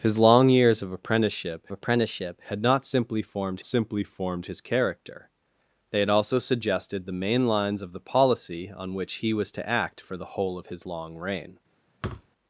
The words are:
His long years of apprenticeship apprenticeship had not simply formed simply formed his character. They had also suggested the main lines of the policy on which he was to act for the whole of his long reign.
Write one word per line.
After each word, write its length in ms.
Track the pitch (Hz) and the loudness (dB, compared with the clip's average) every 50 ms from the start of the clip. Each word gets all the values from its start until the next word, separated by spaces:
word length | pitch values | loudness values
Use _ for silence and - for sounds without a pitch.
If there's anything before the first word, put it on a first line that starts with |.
His 160 | - 113 107 | 2 2 4
long 320 | 110 113 113 117 123 131 131 | 6 8 10 10 10 8 8
years 320 | 127 127 123 117 110 - | 6 6 6 6 4 4
of 100 | 101 92 | -2 -8
apprenticeship 760 | 92 90 - - 113 113 110 101 - - - 87 82 82 _ - | -8 -10 -2 0 2 2 2 0 -2 -4 -8 -8 -10 -10 _ -14
apprenticeship 720 | 101 - - - 120 120 113 - - - 92 87 90 _ - | -14 -8 -2 0 0 0 0 -2 -4 -8 -8 -10 -10 _ -10
had 140 | - 110 104 | -8 -6 -2
not 240 | 107 120 131 147 - | 2 2 2 2 0
simply 380 | - - 131 117 - 113 110 | -2 -2 -2 -2 0 -4 -6
formed 400 | 101 _ _ 101 95 95 95 92 - | -6 _ _ -4 -4 -4 -4 -6 -6
simply 400 | - - 120 110 - 107 104 98 | -2 -2 -2 0 0 -2 -4 -4
formed 420 | - _ - 95 92 90 90 85 | -4 _ -6 -4 -4 -4 -6 -8
his 160 | - 92 - | -10 -12 -12
character. 640 | _ - 117 127 123 98 85 _ _ - - - - _ _ _ _ _ _ _ _ _ _ _ _ _ | _ -2 0 0 0 0 -4 _ _ -18 -18 -18 -20 _ _ _ _ _ _ _ _ _ _ _ _ _
They 80 | - | 0
had 120 | 104 101 101 | 0 2 4
also 280 | 104 107 104 - 131 | 4 2 2 2 -2
suggested 720 | 127 - - 127 120 104 107 95 92 - - 101 98 90 | -2 0 0 -2 0 0 -2 -2 -2 -4 -6 -8 -8 -8
the 180 | 92 92 92 95 | -6 -6 -4 -2
main 220 | 101 117 127 131 | 0 0 2 2
lines 340 | 120 110 104 101 101 104 98 | 2 2 0 0 -2 -2 -4
of 120 | 98 87 85 | -6 -10 -12
the 60 | 90 | -16
policy 680 | _ - - 131 135 131 117 - - - 87 85 90 92 | _ -2 2 4 4 4 4 0 -2 -10 -8 -8 -8 -10
on 240 | 98 - 95 92 92 | -10 -10 -8 -6 -4
which 220 | 95 92 - - | -6 -6 -6 -6
he 180 | - - 110 110 | -4 -2 -2 0
was 160 | 107 98 - - | 0 -2 -4 -6
to 140 | 104 - | -8 -4
act 320 | 101 117 117 92 82 _ - | -2 -2 -2 -2 -4 _ -16
for 160 | - - 95 | -14 -12 -12
the 160 | 85 87 - | -10 -10 -10
whole 240 | - - 98 95 90 | -6 -4 -4 -4 -4
of 120 | 90 87 | -8 -10
his 180 | - 90 85 - | -12 -14 -12 -10
long 300 | 92 87 82 82 82 82 | -8 -8 -8 -8 -10 -12
reign. 420 | 82 85 95 98 87 - - 90 _ _ _ _ _ _ _ _ _ - - - - _ _ _ _ _ | -10 -6 -6 -6 -6 -8 -12 -20 _ _ _ _ _ _ _ _ _ -10 -10 -10 -12 _ _ _ _ _